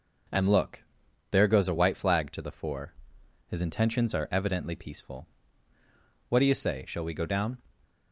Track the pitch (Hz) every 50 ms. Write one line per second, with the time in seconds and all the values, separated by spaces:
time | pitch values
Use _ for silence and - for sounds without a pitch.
0 | _ _ _ _ _ _ - 98 95 98 104 95 69 - - - _ _ _ _
1 | _ _ _ _ _ _ - 95 104 101 104 104 92 92 82 82 87 98 - -
2 | - 95 90 82 78 73 - - 73 80 - - - 78 71 69 69 - _ -
3 | - - - - - - _ _ _ _ - 82 87 82 - - 113 113 - -
4 | 117 110 - 82 71 - 92 95 95 101 92 90 73 80 85 - - - 73 -
5 | - - 67 65 - _ _ _ _ _ _ _ _ _ _ _ _ _ _ _
6 | _ _ _ _ _ _ 120 123 139 139 135 - - 98 71 65 64 - - 85
7 | 82 82 78 76 82 80 98 98 104 113 127 123 _ - _ _ _ _ _ _
8 | _ _